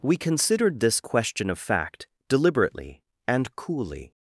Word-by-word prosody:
We 165 +7 +3
considered 200 +8 +2
this 115 -1 +4
question 110 -4 -1
of 90 - -4
fact - - -3 0.2
deliberately 150 +6 +1 0.2
and 125 +2 0
coolly. 125 - -7
135 Hz, 125 wpm, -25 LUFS, 115-170 Hz, 0.2 s, this